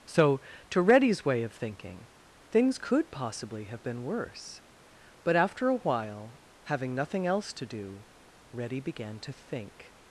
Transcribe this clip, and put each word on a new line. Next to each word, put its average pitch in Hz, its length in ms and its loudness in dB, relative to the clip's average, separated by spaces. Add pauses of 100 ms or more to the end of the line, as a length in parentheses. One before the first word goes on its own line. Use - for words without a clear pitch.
So, 143 340 6 (300)
to 185 100 4
Reddy's 233 420 6
way 123 200 2
of 113 100 -6
thinking, 101 540 -10 (440)
things 254 260 4
could - 340 0
possibly 110 540 -8
have 113 180 -12
been 120 200 -6
worse. - 580 -8 (640)
But 170 120 2
after 196 340 2
a 262 80 2
while, 113 640 -4 (220)
having 127 320 -4
nothing 165 300 -2
else 190 280 -2
to - 120 -8
do, 104 400 -10 (460)
Reddy 120 280 -6
began 110 420 -8
to - 100 -12
think. - 600 -12 (160)